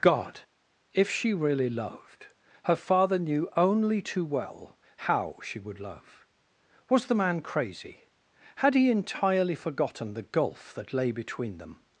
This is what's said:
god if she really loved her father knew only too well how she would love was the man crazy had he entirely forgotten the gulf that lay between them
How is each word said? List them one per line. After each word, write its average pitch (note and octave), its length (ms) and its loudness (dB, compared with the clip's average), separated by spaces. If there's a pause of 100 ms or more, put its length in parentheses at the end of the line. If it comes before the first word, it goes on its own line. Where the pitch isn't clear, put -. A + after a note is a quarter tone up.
god C#3+ 380 4 (540)
if F#3+ 180 2
she - 200 -2
really D3 380 0
loved - 640 -10 (300)
her E3+ 120 2
father F#3 440 2
knew D#3 360 -2
only G#3+ 460 2
too F3+ 240 -2
well B2 520 -6 (200)
how G#2 460 -2
she - 160 -10
would G2 200 -12
love - 460 -14 (640)
was B3+ 160 4
the A#3+ 100 0
man F3+ 260 2
crazy - 640 -4 (520)
had C4+ 160 2
he C4 160 6
entirely F#3+ 680 2
forgotten C3+ 600 -4
the A2 140 -10
gulf - 440 -2
that - 200 -10
lay B2+ 180 0
between A2 480 -8
them E2 240 -16 (160)